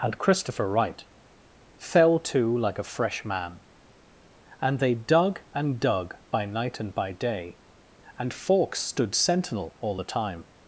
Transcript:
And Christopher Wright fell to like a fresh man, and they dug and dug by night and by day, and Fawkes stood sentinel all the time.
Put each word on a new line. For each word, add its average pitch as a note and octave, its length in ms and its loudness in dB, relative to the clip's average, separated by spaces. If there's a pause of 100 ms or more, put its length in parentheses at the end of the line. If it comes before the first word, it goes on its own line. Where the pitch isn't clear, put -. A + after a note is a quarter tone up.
And A2+ 160 -2
Christopher - 500 2
Wright G2+ 380 0 (720)
fell E3 420 6
to A#2+ 380 2
like G#2+ 220 0
a G2+ 40 -6
fresh - 400 -4
man, F2+ 380 -6 (960)
and C#3 200 0
they B2 160 2
dug E3 460 2 (120)
and C#3+ 260 -2
dug F#2+ 360 0 (160)
by G#2+ 140 0
night A2 340 -4
and G#2 140 -6
by F#2+ 180 -2
day, F#2 480 -4 (580)
and B2+ 160 -4
Fawkes - 460 2
stood - 340 -2
sentinel A#2+ 640 -2
all G2+ 200 -2
the F#2+ 80 -6
time. F#2+ 400 -4 (220)